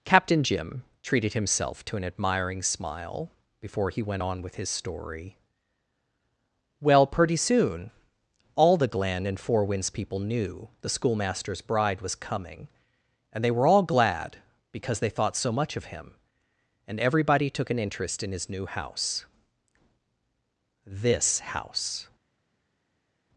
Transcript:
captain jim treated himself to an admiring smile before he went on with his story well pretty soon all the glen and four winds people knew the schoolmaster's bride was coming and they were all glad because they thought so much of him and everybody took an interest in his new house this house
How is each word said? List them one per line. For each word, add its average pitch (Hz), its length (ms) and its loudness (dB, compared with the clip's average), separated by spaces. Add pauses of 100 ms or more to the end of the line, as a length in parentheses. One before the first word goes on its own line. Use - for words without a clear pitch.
captain 170 380 6
jim 101 400 -2 (180)
treated 110 320 0
himself 95 520 -2
to - 120 -6
an 95 60 -4
admiring 92 580 -2
smile 87 720 -6 (280)
before 101 300 -2
he 117 120 -4
went 98 220 -4
on 92 200 -4
with 90 140 -10
his 92 140 -6
story 82 680 -8 (1400)
well 139 240 8
pretty 165 300 2
soon 113 560 2 (640)
all 170 200 8
the 143 120 2
glen 95 380 0
and 95 140 -2
four 110 240 2
winds 98 260 -2
people 98 300 -6
knew 101 500 -4 (120)
the - 80 -4
schoolmaster's 104 720 -2
bride 104 400 0
was 92 120 -6
coming 92 540 -8 (640)
and 110 100 -4
they 120 100 2
were 120 140 2
all 190 180 8
glad 107 560 2 (340)
because 113 260 -4
they 110 100 0
thought 107 280 0
so 127 140 -2
much 135 260 -2
of - 80 -6
him 76 300 -14 (680)
and 107 140 -6
everybody 143 500 4
took - 200 -4
an 120 100 0
interest 98 420 -4
in 98 120 -4
his - 160 -6
new 95 160 -4
house - 600 -6 (1600)
this 101 540 0
house - 720 -6 (1300)